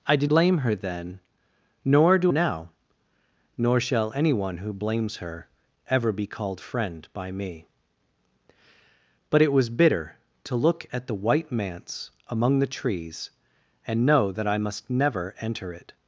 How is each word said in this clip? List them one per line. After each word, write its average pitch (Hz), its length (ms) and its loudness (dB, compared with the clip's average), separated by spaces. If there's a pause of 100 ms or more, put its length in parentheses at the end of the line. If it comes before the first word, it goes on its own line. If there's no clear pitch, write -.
I 151 80 4
did 143 160 0
blame 170 300 4
her 120 160 0
then, 90 460 -8 (640)
nor 156 340 6
do 175 140 2
now, 113 400 -2 (840)
nor 120 240 2
shall 110 340 0
anyone 107 440 0
who 104 140 -6
blames 107 440 -4
her 85 320 -10 (420)
ever 117 220 2
be 101 140 -4
called 98 340 -6
friend 92 520 -6
by 95 200 -8
me; 92 340 -8 (1600)
but - 140 6
it 147 100 4
was 127 180 4
bitter 117 500 2 (240)
to 127 100 -4
look 160 380 0
at 127 160 -6
the 110 80 -2
white 120 340 0
manse 98 640 -6 (160)
among 123 320 2
the 135 60 2
trees 87 640 -6 (540)
and 117 220 0
know 127 240 4
that 104 160 -4
I 104 100 2
must 104 320 -4
never 123 520 -2
enter 107 320 -6
it. 80 220 -16 (120)